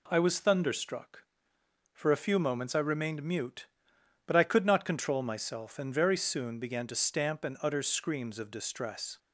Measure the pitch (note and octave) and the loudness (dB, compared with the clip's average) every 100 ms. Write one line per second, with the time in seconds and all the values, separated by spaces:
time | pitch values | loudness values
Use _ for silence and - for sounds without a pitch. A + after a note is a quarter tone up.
0 | - E3+ F3 E3+ - F#3+ D#3 A2 - A#2+ | 2 2 2 2 2 4 2 -2 -6 -8
1 | - - _ _ _ _ _ _ _ - | -10 -20 _ _ _ _ _ _ _ -2
2 | D3+ C#3+ - G3 D3 B2 B2 D#3 D3 D3+ | 2 2 2 2 2 0 -2 0 0 -2
3 | D#3 D#3 D3 F3 B2+ - - _ _ _ | -2 -4 -4 -2 -4 -8 -20 _ _ _
4 | _ _ - E3 E3 A3+ G3 G3 - D#3+ | _ _ 4 4 6 4 6 4 2 -2
5 | - C3+ B2+ G#2+ - A#2+ A2 - C3+ C3 | 0 0 0 -4 -6 -8 -10 -8 -4 2
6 | F3+ F#3 - D3 A#2+ A#2 A#2+ A#2+ A#2+ A#2 | 2 2 0 -2 -4 -6 -4 -4 -4 -2
7 | - D#3+ D3 D#3 D3 C3+ D3+ C#3+ - - | -2 0 -2 -2 -6 -2 -2 -2 -2 -2
8 | - D3 A#2 G#2+ G#2 A2 - - A#2 G#2 | -2 -4 -4 -8 -8 -8 -8 -6 -8 -6
9 | - - _ | -12 -12 _